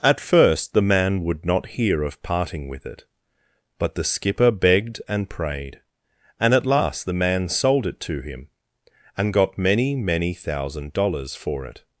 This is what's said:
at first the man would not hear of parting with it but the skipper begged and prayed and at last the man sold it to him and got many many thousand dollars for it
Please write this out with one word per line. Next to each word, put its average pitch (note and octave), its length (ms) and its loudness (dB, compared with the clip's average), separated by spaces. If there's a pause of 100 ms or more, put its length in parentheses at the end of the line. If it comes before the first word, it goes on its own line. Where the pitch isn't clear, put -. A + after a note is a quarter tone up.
at C#3+ 160 4
first A2+ 540 4
the G#2+ 80 6
man F#2+ 420 2
would E2+ 220 -4
not F2 320 -2
hear G2 240 0
of D2 220 -6
parting E2+ 440 -4
with C2+ 180 -12
it - 200 -14 (720)
but E2+ 160 -4
the E2 100 -4
skipper - 460 0
begged G#2 580 2
and G#2 220 -2
prayed C#2+ 500 -8 (600)
and A#2 160 4
at B2 100 2
last C3 400 0
the F2+ 80 -4
man F2+ 360 0
sold C3+ 360 0
it - 160 -6
to D2 200 -6
him C2+ 280 -12 (680)
and G2+ 180 -2
got F#2+ 260 2
many A2 360 2
many F2 380 0
thousand D2 600 -6
dollars D#2+ 420 -2
for C#2 300 -6
it A#1 180 -16 (160)